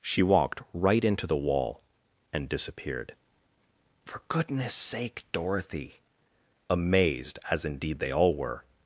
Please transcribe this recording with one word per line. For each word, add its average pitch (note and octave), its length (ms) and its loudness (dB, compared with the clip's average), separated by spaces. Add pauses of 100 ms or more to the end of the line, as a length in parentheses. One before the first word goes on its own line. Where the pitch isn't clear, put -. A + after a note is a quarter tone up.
She - 220 0
walked F2+ 380 4 (120)
right G2 300 4
into G#2 240 0
the D#2+ 80 2
wall C#2 460 -2 (520)
and C#2 160 -6
disappeared. - 640 -6 (880)
"For - 220 -14
goodness C3+ 460 -2
sake!" - 580 0
Dorothy, E2+ 720 -4 (680)
amazed, F2 680 2 (100)
as E2 160 -2
indeed D2+ 340 -4
they C2 120 -4
all E2 240 4
were. B1+ 300 -8 (200)